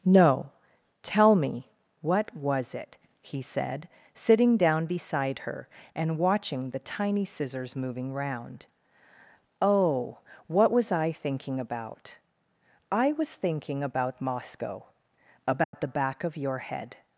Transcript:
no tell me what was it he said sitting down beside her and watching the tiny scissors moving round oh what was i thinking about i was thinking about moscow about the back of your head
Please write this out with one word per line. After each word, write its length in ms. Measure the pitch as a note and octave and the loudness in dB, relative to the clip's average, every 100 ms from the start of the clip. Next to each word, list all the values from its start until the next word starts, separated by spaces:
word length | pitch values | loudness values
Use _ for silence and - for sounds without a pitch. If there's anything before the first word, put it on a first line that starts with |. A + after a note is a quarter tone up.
no 440 | F3+ F#3+ E3 C3 C#3+ _ _ _ _ _ | 8 8 8 4 -4 _ _ _ _ _
tell 320 | - G#3+ G#3+ | -4 4 6
me 340 | G3+ C3+ A#2+ - _ _ _ | 6 2 -4 -12 _ _ _
what 340 | D3+ F#3+ G#3+ | -2 0 -2
was 380 | D#3 C#3 C3+ A#2+ | -4 -2 -2 -2
it 240 | - - - _ _ | -10 -12 -18 _ _
he 180 | - C#3 | -10 -10
said 480 | C3 C3+ C3 C#3 - _ _ | -6 -6 -4 -6 -12 _ _
sitting 420 | - - A3 A#3+ A#3 | -6 4 6 6 6
down 300 | E3+ D#3 E3 | 4 2 0
beside 520 | F3 - D3 C3+ C3+ | -4 -4 -2 -2 -4
her 300 | - C#3 - - - | -8 -10 -14 -20 -12
and 240 | - D#3+ D#3 | -4 -2 0
watching 540 | F3+ G#3 - C3+ C3 | 0 0 -2 -6 -6
the 80 | C3+ | -8
tiny 440 | - - G3+ G3+ | -10 -4 -2 -2
scissors 520 | G3 - C#3 C3 B2+ | -4 -6 -6 -6 -8
moving 360 | C3+ B2+ A#2+ C3 | -6 -6 -6 -6
round 540 | C3+ C#3 B2 B2+ C3+ - _ _ _ _ - - _ _ _ | -6 -6 -6 -10 -18 -20 _ _ _ _ -20 -20 _ _ _
oh 600 | G3 G3+ F3+ C3+ B2 - _ - - | 2 4 4 2 -4 -12 _ -20 -2
what 240 | E3+ A3+ | 4 4
was 200 | A#3+ A3+ | 4 0
i 200 | E3+ D#3+ | -2 -2
thinking 480 | D#3+ D3 C3+ - C3 | -4 -4 -4 -4 -6
about 580 | A#2+ A#2+ A2+ - - - _ _ _ _ _ _ _ | -4 -8 -10 -14 -18 -20 _ _ _ _ _ _ _
i 200 | G#3 C4+ | 0 0
was 240 | D4+ D4+ | 0 -4
thinking 480 | - F#3 D#3 - C#3 | -2 -2 -2 -4 -4
about 360 | C#3+ B2+ B2+ - | -2 0 -2 -2
moscow 680 | C3 B2 - - A#2 F#2+ - _ _ _ _ _ - | -4 -4 -8 -8 -8 -8 -16 _ _ _ _ _ -4
about 360 | C3 D#3+ - | -2 -2 -2
the 120 | C#3+ | -4
back 300 | C#3+ C3+ C3+ | -2 -2 -2
of 140 | E3+ D#3 | -6 -4
your 220 | C#3 C3 | -4 -4
head 360 | - C3 B2 - _ | -6 -10 -10 -18 _